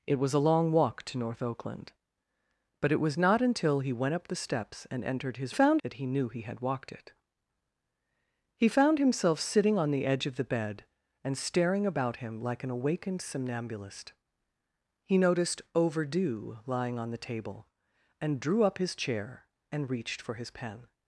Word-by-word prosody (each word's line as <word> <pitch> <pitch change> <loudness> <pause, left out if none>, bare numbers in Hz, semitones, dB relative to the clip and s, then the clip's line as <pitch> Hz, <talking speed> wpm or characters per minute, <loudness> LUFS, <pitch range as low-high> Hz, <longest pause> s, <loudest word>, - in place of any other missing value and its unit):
It 145 - +3
was 140 +1 0
a 145 - +5
long 160 +2 +4
walk 155 -8 +3
to - - -7
North 115 0 -5
Oakland, 120 -2 -7 0.9
but 145 - +2
it 155 - +4
was 155 0 0
not 190 +6 +6
until 170 - +3
he 135 -1 -2
went 135 +6 0
up 175 +2 -7
the 185 - -3
steps 105 - -5
and 130 -2 -6
entered 130 -1 -4
his 130 -1 -6
found 290 - +5
that - - -7
he 135 - -6
knew 130 -1 0
he 120 0 -9
had 110 - -10
walked 130 +1 -4
it. - - -17 1.4
He 230 - +5
found 280 +7 +6
himself 200 - +4
sitting 210 +1 +4
on 150 -3 +1
the 135 -1 0
edge 135 +1 +2
of 140 -4 -5
the 135 - -1
bed 105 -4 -4 0.4
and 135 +1 -3
staring 180 +7 +2
about 130 - -1
him 110 -3 -9
like 120 +2 -5
an 130 - -4
awakened 170 +9 -2
somnambulist. 120 - -7 0.9
He 190 -1 +4
noticed 175 -2 +3
"Overdue" 160 - 0
lying 125 -2 -2
on 115 0 -5
the 115 0 -8
table 110 -4 -9 0.5
and 150 -4 -2
drew 200 +10 +3
up 195 -1 +2
his 185 -1 -1
chair 120 -1 -5 0.2
and 145 -3 -4
reached 120 -3 -4
for 120 - -7
his 120 0 -9
pen. 115 0 -12
135 Hz, 180 wpm, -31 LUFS, 120-175 Hz, 1.4 s, not